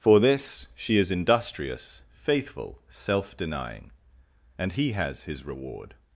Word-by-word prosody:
For 110 -2 +10
this 135 - +3
she 110 - +1
is 95 -2 +4
industrious, 95 - 0
faithful, 145 - -2
self 100 0 -2
denying; 75 -6 -6 0.7
and 95 +1 -2
he 140 -2 +1
has 85 -10 -3
his - - -8
reward. 65 0 -10
100 Hz, 125 wpm, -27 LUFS, 75-120 Hz, 0.7 s, For